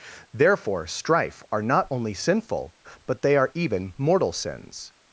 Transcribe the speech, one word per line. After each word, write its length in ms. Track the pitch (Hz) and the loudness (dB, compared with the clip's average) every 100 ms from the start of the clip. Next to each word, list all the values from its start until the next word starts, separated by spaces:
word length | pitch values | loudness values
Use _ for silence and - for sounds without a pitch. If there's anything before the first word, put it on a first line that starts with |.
| - - - | -20 -20 -16
Therefore 540 | 113 160 202 110 92 80 | 4 4 4 0 -4 -4
strife 560 | - - 165 85 - - | -8 0 0 0 -8 -6
are 120 | 107 | -2
not 240 | 110 156 - | 2 0 0
only 240 | 127 110 | -4 -4
sinful, 600 | 95 - 214 - 82 67 _ - - - | -2 0 0 -2 -6 -6 _ -20 -14 -6
but 160 | 127 | -2
they 140 | 139 143 | 2 4
are 140 | 131 | 2
even 400 | 170 165 95 95 - | 0 -2 -2 -4 -4
mortal 360 | 139 185 104 | 0 2 0
sins. 600 | - 85 64 - - - _ _ | -2 -8 -10 -16 -18 -18 _ _